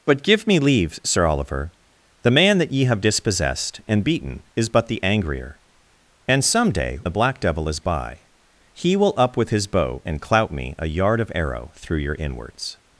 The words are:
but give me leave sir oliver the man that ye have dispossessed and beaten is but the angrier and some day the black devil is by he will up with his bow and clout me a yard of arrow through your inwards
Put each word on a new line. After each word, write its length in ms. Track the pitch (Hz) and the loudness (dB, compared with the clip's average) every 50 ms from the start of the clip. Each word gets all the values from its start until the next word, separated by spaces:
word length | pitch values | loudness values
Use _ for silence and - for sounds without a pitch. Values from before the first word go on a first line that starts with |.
| _ | _
but 180 | - 143 135 - | 2 0 2 4
give 240 | 190 214 214 - | 4 4 4 4
me 120 | 220 196 160 | 2 2 4
leave 400 | 139 143 139 113 85 76 - - - | 4 4 4 4 2 0 -2 -8 -6
sir 220 | - - 98 87 | -2 2 2 4
oliver 460 | 80 76 71 69 - 71 67 71 85 _ _ _ _ _ _ _ _ _ _ - | 4 2 0 -2 -4 -4 -6 -6 -8 _ _ _ _ _ _ _ _ _ _ 2
the 80 | 123 | 4
man 260 | 123 147 180 202 208 | 4 6 4 4 4
that 140 | 185 160 - | 2 2 0
ye 140 | 139 135 135 | 0 0 2
have 160 | 127 117 98 | 2 0 2
dispossessed 800 | 98 107 - - - 117 95 - 80 67 67 - - - - - - | 2 0 0 0 -2 -2 0 0 0 -2 -2 -4 -8 -10 -10 -14 -4
and 160 | - 110 104 98 | 0 0 0 2
beaten 400 | 143 165 - - 69 64 - - _ _ | 0 -2 -2 -4 -8 -10 -12 -14 _ _
is 140 | 117 113 110 | -4 -4 2
but 180 | - 117 113 | 2 2 2
the 140 | - 113 - - | 2 -6 -2 0
angrier 560 | 92 104 107 90 78 69 65 64 65 - _ _ _ _ _ _ _ _ _ _ _ _ _ _ | 0 0 0 0 -2 -4 -6 -8 -12 -16 _ _ _ _ _ _ _ _ _ _ _ _ _ _
and 160 | - 127 139 131 | 0 0 0 2
some 280 | - - 226 240 202 | 0 0 2 0 0
day 280 | 113 82 65 62 64 73 | 0 -2 -4 -4 -6 -6
the 80 | 69 87 | -8 -4
black 300 | 85 101 117 131 135 - | -2 0 0 0 -2 -2
devil 280 | - 90 78 82 78 78 | -2 -2 -2 0 -4 -4
is 120 | 76 - | -6 -4
by 400 | _ 92 85 69 62 57 64 - _ _ _ _ _ _ _ _ _ _ | _ -4 -4 -4 -6 -10 -14 -16 _ _ _ _ _ _ _ _ _ _
he 240 | _ - - 175 185 | _ -2 0 0 2
will 180 | 196 202 202 - | 4 2 2 4
up 200 | - 123 127 - | 2 0 2 2
with 140 | 123 117 - | -2 -2 0
his 160 | 117 104 101 | 0 -2 -2
bow 340 | - - 92 76 64 62 67 _ | 0 0 0 0 0 -4 -8 _
and 160 | - 78 71 | -6 -6 -6
clout 300 | - - 113 110 110 - | -2 2 2 2 2 0
me 240 | 80 69 64 64 - - | -4 -8 -8 -8 -8 -6
a 80 | 80 | -6
yard 340 | 80 78 87 95 101 113 113 | -4 -2 0 0 2 2 0
of 100 | 110 - - | -2 -4 -2
arrow 380 | 87 80 69 62 58 62 - _ | -4 -2 -2 -4 -8 -10 -14 _
through 220 | - - - 85 78 | -20 -6 -4 -2 -2
your 160 | 71 73 73 | -2 -4 -4
inwards 640 | 69 78 71 65 60 57 - - - - - - _ _ _ _ | -4 -4 -6 -6 -8 -12 -16 -14 -14 -14 -14 -14 _ _ _ _